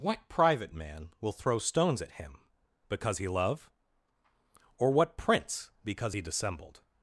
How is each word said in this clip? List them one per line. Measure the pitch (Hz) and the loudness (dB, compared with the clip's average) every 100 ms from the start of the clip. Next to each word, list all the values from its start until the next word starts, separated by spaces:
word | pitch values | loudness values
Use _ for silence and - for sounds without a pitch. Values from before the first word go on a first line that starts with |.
What | 156 220 _ | -2 -4 _
private | - 165 139 92 | 4 4 4 -2
Man | 80 76 76 78 _ | -8 -10 -12 -14 _
will | 107 | -6
throw | - 131 117 | 0 0 2
Stones | - 165 175 120 | 2 2 2 2
at | 82 | -6
him | - 73 69 _ _ _ _ _ | -12 -14 -16 _ _ _ _ _
because | 104 113 92 | -4 -2 -2
he | 92 | -2
love? | 92 92 151 - _ _ _ _ _ _ _ _ _ _ _ | 0 0 -2 -8 _ _ _ _ _ _ _ _ _ _ _
Or | 127 | 2
what | 135 165 | 4 2
Prince, | - - 226 - - - _ | 0 2 2 0 -10 -10 _
because | 107 98 117 | -8 -4 -4
he | 104 | -4
dissembled | 82 - 104 82 - - _ _ | -6 -4 -4 -6 -12 -20 _ _